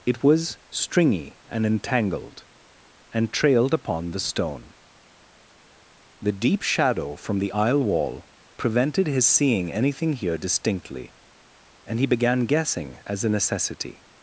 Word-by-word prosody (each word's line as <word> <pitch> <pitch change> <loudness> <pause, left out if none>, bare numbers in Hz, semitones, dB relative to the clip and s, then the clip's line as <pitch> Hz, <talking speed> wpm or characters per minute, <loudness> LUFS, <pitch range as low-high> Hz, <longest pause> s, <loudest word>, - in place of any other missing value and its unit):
It 125 +1 -1
was 160 +4 +4
stringy 105 - +1
and 110 -1 -2
entangled, 110 -2 -2 0.7
and 115 -1 0
trailed 135 -1 +3
upon 85 - -2
the 95 - -6
stone. - - -4 1.5
The 105 - 0
deep 100 - 0
shadow 75 +1 +1
from 100 +6 -4
the 100 0 -2
aisle 110 +8 +2
wall - - -2 0.3
prevented 130 +10 +1
his 130 -4 +3
seeing 115 - +5
anything 140 +8 0
here 90 - -3
distinctly, 85 - -3 0.7
and 115 +2 -4
he 135 - +3
began 125 -1 +2
guessing 115 - -1
as 100 -1 -4
a 110 - +1
necessity. 105 -3 -1
115 Hz, 125 wpm, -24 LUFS, 95-135 Hz, 1.5 s, seeing